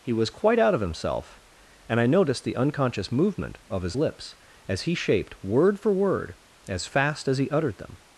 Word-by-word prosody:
He 125 Hz, -, -5 dB
was 110 Hz, -1 st, +1 dB
quite 215 Hz, -, +3 dB
out 225 Hz, -1 st, +5 dB
of -, -, +1 dB
himself, 85 Hz, -5 st, -5 dB, 0.5 s
and 115 Hz, -, +1 dB
I 120 Hz, -, +4 dB
noticed 135 Hz, -, +3 dB
the -, -, -4 dB
unconscious 125 Hz, -, -1 dB
movement 180 Hz, -, -1 dB
of 95 Hz, -2 st, -5 dB
his 90 Hz, -2 st, -5 dB
lips -, -, -3 dB, 0.3 s
as 95 Hz, -1 st, -3 dB
he 170 Hz, -, -1 dB
shaped -, -, -1 dB
word 145 Hz, -, +3 dB
for 210 Hz, 0 st, +2 dB
word 190 Hz, -1 st, 0 dB, 0.3 s
as 90 Hz, -3 st, -5 dB
fast 140 Hz, +1 st, 0 dB
as 135 Hz, -1 st, +2 dB
he 135 Hz, -2 st, -1 dB
uttered 150 Hz, 0 st, -1 dB
them. -, -, -16 dB
135 Hz, 200 wpm, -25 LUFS, 110-180 Hz, 0.5 s, out